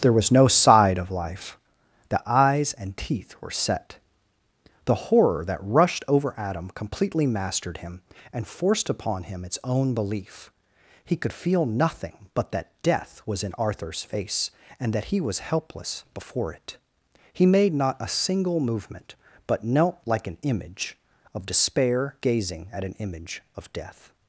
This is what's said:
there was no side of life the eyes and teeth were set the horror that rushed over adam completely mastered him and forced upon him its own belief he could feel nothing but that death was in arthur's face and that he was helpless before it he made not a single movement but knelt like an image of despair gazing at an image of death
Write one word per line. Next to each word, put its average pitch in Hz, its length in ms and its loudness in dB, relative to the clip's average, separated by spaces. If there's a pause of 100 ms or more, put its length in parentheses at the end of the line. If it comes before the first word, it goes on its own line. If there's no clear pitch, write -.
there 123 120 6
was 113 180 4
no 131 160 8
side 104 500 8
of 92 140 -6
life 87 480 -8 (500)
the 104 160 0
eyes 135 480 4
and 98 240 -8
teeth - 420 -6
were 90 120 -12
set - 460 -4 (880)
the - 240 0
horror 104 360 4
that 92 220 -6
rushed 151 400 2
over 143 300 2
adam 95 360 -6
completely 156 540 -2
mastered 95 500 -4
him 87 240 -12 (320)
and 120 140 -6
forced - 420 -2
upon 104 360 -4
him 90 200 -10
its - 180 -10
own 131 300 0
belief 104 560 -6 (560)
he 175 100 0
could - 180 -6
feel 175 340 0
nothing 117 500 -2 (160)
but - 180 -2
that - 300 -6
death - 440 -2
was 104 180 -4
in 95 140 -6
arthur's 104 440 -4
face - 480 -6 (300)
and 113 140 -2
that 104 180 -4
he 196 80 0
was 113 200 -4
helpless - 760 -6
before 95 400 -6
it - 240 -18 (560)
he 185 120 4
made 190 280 4
not 135 260 0
a - 80 -6
single 180 540 -2
movement 113 540 -6 (300)
but 107 200 -2
knelt 147 400 2
like 113 200 -2
an 87 180 -8
image 95 520 -4 (380)
of 95 120 -8
despair 127 760 0
gazing 95 500 -2
at 95 140 -6
an - 120 -8
image 85 460 -10 (100)
of - 200 -14
death - 400 -14 (140)